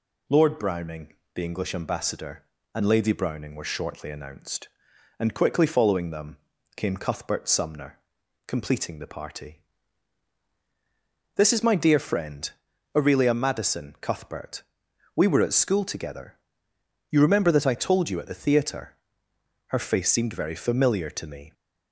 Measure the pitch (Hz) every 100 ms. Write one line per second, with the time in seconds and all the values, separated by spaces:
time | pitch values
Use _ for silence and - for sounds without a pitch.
0 | _ _ _ 147 156 151 101 85 82 82
1 | 78 _ _ - 85 87 90 90 82 85
2 | - - 76 73 _ _ _ - 101 110
3 | 107 98 87 78 73 76 78 - 82 -
4 | 78 73 69 67 - - - _ _ _
5 | _ _ 113 - 175 - 160 - 110 92
6 | 87 78 76 73 _ _ _ - 104 92
7 | - 113 - 104 - - 80 76 69 _
8 | _ _ _ _ - 127 - 127 - 78
9 | 73 - 76 - 71 76 _ _ _ _
10 | _ _ _ _ _ _ _ _ _ _
11 | _ _ _ - 208 226 226 190 160 151
12 | - 87 78 71 - _ _ _ _ 151
13 | 143 135 123 117 135 123 101 87 73 -
14 | - 110 - 78 - - _ _ _ _
15 | _ - 196 139 95 - - 202 190 95
16 | 78 64 - _ _ _ _ _ _ _
17 | _ 147 151 202 175 151 143 120 - 190
18 | 151 87 - 92 - 147 - - - _
19 | _ _ _ _ _ _ _ 127 - 101
20 | 90 - 117 85 80 80 - 120 131 104
21 | 76 - 78 71 71 _ _ _ _